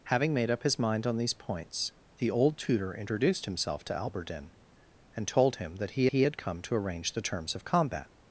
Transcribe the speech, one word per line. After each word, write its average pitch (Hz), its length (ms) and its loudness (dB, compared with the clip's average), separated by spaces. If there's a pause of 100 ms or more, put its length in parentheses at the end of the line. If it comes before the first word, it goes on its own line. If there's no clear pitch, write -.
Having 139 280 2
made 120 180 2
up 120 120 -2
his - 160 2
mind 113 280 2
on 117 100 0
these 120 160 -2
points, - 600 -6 (240)
the 117 140 0
old 135 260 4
tutor 98 360 0
introduced 110 520 0
himself 82 400 -4
to 90 100 -2
Alberdin, 82 560 -6 (640)
and 107 120 -4
told 135 300 4
him 82 180 -8
that 98 160 -4
he 131 160 2
he 131 160 4
had 143 140 2
come 87 260 -6
to - 120 -4
arrange 92 380 -2
the 107 100 -4
terms 82 320 -6
of 95 100 -8
combat. 135 460 0 (200)